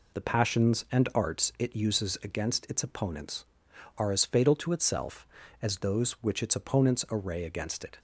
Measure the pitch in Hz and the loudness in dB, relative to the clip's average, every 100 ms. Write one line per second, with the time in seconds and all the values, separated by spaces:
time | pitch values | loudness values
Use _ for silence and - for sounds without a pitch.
0 | _ 98 - 117 120 120 117 113 - 127 | _ -8 0 2 4 4 4 2 0 2
1 | 123 120 82 80 - - 120 110 107 101 | 2 2 -2 -2 -4 -2 -4 0 0 0
2 | 101 - 104 107 107 117 - - - - | -2 -6 -6 -4 -2 -4 -4 -6 -6 -4
3 | 98 76 71 - - _ _ - - - | -4 -4 -8 -12 -14 _ _ -20 -20 -4
4 | 107 98 - 123 127 147 - 170 - 67 | 0 0 2 4 4 4 0 -2 0 -2
5 | 65 - - - - - 107 95 98 104 | -4 -12 -20 -20 -20 -6 -6 -2 0 0
6 | 120 - 110 98 110 - - 135 131 123 | 0 -2 -2 -2 -2 -4 2 4 4 2
7 | - 110 92 87 82 85 82 - - - | -2 -4 -2 -4 -4 -6 -6 -8 -12 -14